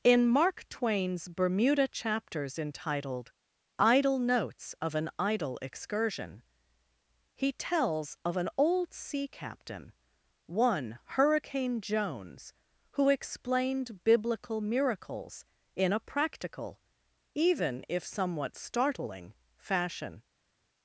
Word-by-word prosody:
In 245 0 +8
Mark 325 +10 +4
Twain's 190 -7 -1
Bermuda 195 - +3
chapters 215 - -3
entitled 145 -5 -4 0.5
Idle 270 +4 +6
Notes 245 -5 0
of 160 -1 -2
an 155 +1 -1
Idle 180 -10 0
Excursion 195 - -4 0.9
he 275 +1 +1
tells 160 - -1
of 175 +1 0
an 180 -1 0
old 345 +5 +3
sea 280 -1 -4
captain, - - -11 0.5
one 175 - +1
Hurricane 270 -4 +2
Jones, 210 +1 -4 0.4
who 280 -1 +4
explained 255 -5 -1
biblical 230 0 +3
miracles 235 +2 -2 0.3
in 190 0 +3
a 215 - +2
practical, 290 +7 -4 0.5
even 305 - +2
if 175 -1 -2
somewhat 175 -8 -3
startling, 110 - -2 0.2
fashion. 180 - -3
220 Hz, 100 wpm, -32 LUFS, 175-265 Hz, 0.9 s, In